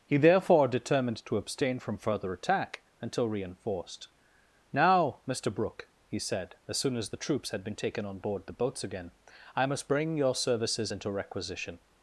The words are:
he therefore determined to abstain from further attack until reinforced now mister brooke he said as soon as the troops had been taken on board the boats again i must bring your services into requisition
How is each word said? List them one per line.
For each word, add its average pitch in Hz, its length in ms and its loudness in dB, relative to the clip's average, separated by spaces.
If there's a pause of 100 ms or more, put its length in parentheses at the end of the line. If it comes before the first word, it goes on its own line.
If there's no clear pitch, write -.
he 143 120 2
therefore 165 500 8
determined 123 580 0
to 113 120 0
abstain 127 420 -2
from 107 180 -6
further 101 360 -2
attack - 500 -2 (160)
until 120 300 -2
reinforced 95 800 -6 (680)
now 165 540 4
mister 127 240 -2
brooke - 400 -4 (160)
he 104 100 -6
said 95 380 -4 (120)
as 104 120 -4
soon 127 180 0
as 110 140 -6
the - 100 -10
troops - 300 -2
had 98 120 -6
been 107 120 -6
taken 113 280 -4
on 98 140 -6
board 98 300 -4
the - 60 -12
boats 127 300 -4
again 92 280 -10 (440)
i 131 120 2
must 139 200 -4
bring 156 300 0
your 131 160 2
services 113 580 0
into 104 220 -4
requisition 90 680 -6 (220)